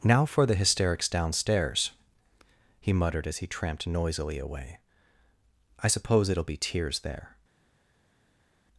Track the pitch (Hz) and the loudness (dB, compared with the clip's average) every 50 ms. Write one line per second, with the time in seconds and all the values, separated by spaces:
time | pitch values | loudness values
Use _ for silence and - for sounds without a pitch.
0 | - 110 - 135 151 147 - - 139 120 107 95 98 - - - 98 90 85 - | 6 6 6 6 4 2 4 2 4 4 4 2 2 2 2 2 2 0 0 0
1 | - - - 87 82 82 78 - - - 107 98 80 67 - - - - - _ | -2 -2 0 0 0 0 -2 -2 0 2 2 2 2 0 -2 -2 -4 -4 -6 _
2 | _ _ _ _ _ _ _ _ - _ _ _ _ _ _ _ - 104 98 92 | _ _ _ _ _ _ _ _ -20 _ _ _ _ _ _ _ 0 0 2 2
3 | 85 85 80 80 76 78 78 - - - - - - 82 76 73 - 87 85 85 | 2 0 0 -2 -4 -4 -6 -6 -8 -8 -6 -6 -4 -6 -4 -4 -4 -2 -2 0
4 | 85 82 80 - 76 78 78 69 67 69 69 69 67 65 82 - _ _ _ _ | 0 -2 -2 -4 -4 -6 -6 -6 -8 -8 -10 -10 -12 -14 -16 -20 _ _ _ _
5 | _ _ _ _ _ _ _ _ _ _ _ _ _ _ _ - - 110 - - | _ _ _ _ _ _ _ _ _ _ _ _ _ _ _ -2 0 0 0 0
6 | - - 117 107 101 95 95 85 80 - 78 - - - - 90 82 71 69 - | 2 4 4 4 4 4 0 0 -2 -4 -6 -6 -6 -4 -2 -2 -2 -2 -4 -6
7 | - 78 - - - - - _ _ _ _ _ _ _ _ _ _ _ _ _ | -6 -8 -8 -8 -12 -18 -20 _ _ _ _ _ _ _ _ _ _ _ _ _
8 | _ _ _ _ _ _ _ _ _ _ _ _ _ _ _ | _ _ _ _ _ _ _ _ _ _ _ _ _ _ _